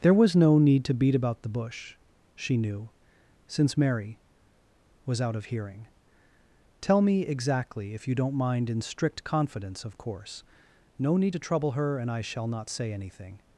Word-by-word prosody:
There 180 +3 +8
was 220 -3 +7
no 160 -3 +8
need 140 -3 +6
to 140 - +1
beat 135 +2 +3
about 125 -3 0
the 115 - -6
bush, 115 +1 -8 0.4
she 130 - -1
knew, 110 0 -4 0.6
since 145 -3 +1
Mary 115 -7 0 0.9
was 125 -1 -2
out 115 -3 -2
of 105 -2 -7
hearing. 110 -1 -9 0.9
'Tell 200 +1 +4
me 200 -1 +4
exactly, 130 -7 -3
if 110 - -12
you 130 - 0
don't 135 +1 -1
mind 125 -3 -1
in 115 0 -2
strict 155 +7 -4
confidence, 125 -12 -3
of 100 -6 -13
course. 105 -3 -11 0.5
No 150 +7 +2
need 190 -1 +1
to 175 - -4
trouble 155 -3 -1
her 145 0 -2
and 120 0 -4
I 115 -1 -4
shall 115 +2 -6
not 115 -2 -6
say 115 -4 -5
anything." 100 0 -13
125 Hz, 175 wpm, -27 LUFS, 110-145 Hz, 0.9 s, There